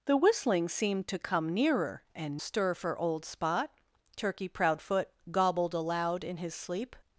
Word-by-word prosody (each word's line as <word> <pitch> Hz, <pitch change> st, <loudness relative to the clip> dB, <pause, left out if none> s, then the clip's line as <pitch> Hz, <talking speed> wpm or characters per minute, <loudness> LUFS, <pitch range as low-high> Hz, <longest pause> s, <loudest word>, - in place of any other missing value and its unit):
The 280 Hz, 0 st, +6 dB
whistling 240 Hz, -, +5 dB
seemed 195 Hz, 0 st, 0 dB
to 185 Hz, -, -2 dB
come 165 Hz, -2 st, 0 dB
nearer 265 Hz, -, +2 dB
and 150 Hz, -3 st, -5 dB
stir 190 Hz, -3 st, 0 dB
for 170 Hz, -2 st, -3 dB
old 160 Hz, -2 st, -1 dB
Spot," 170 Hz, -, -1 dB, 0.4 s
Turkey 195 Hz, -2 st, -3 dB
Proudfoot 175 Hz, +3 st, +1 dB, 0.2 s
gobbled 175 Hz, -2 st, +3 dB
aloud 170 Hz, +2 st, 0 dB
in 175 Hz, +1 st, -6 dB
his 170 Hz, -2 st, -6 dB
sleep. 200 Hz, +8 st, -5 dB
175 Hz, 150 wpm, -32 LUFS, 170-195 Hz, 0.4 s, The